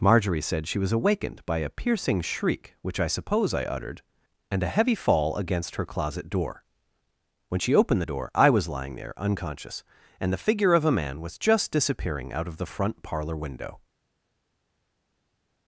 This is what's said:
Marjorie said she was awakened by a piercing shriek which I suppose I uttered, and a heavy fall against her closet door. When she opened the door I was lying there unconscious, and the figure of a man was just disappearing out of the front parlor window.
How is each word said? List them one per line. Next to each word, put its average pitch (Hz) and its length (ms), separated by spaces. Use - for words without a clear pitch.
Marjorie 101 400
said 80 260
she - 120
was 95 120
awakened 127 540
by 82 140
a 73 100
piercing 143 520
shriek - 600
which - 180
I 87 60
suppose 185 480
I 71 120
uttered, 64 360
and 95 140
a 87 100
heavy 226 220
fall 80 400
against 85 400
her 90 100
closet 76 420
door. 85 360
When 92 100
she 123 160
opened 160 260
the 85 60
door 67 280
I 139 160
was 98 200
lying 67 260
there 55 220
unconscious, 87 680
and 92 120
the 92 120
figure 208 280
of 156 120
a 156 60
man 76 280
was 82 180
just 220 360
disappearing 78 580
out 82 160
of 82 120
the 90 120
front 104 320
parlor 78 320
window. 73 460